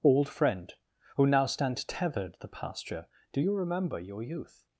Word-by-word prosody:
Old 140 -1 +8
friend, 90 -9 +1 0.4
who 140 - +7
now 135 -1 +6
stand 130 -2 -1
tethered 135 - -2
the - - -10
pasture, - - -7 0.3
do 140 - +1
you 195 +7 +3
remember 180 - 0
your 100 +5 -8
youth? 165 +8 -8
140 Hz, 165 wpm, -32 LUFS, 115-170 Hz, 0.4 s, Old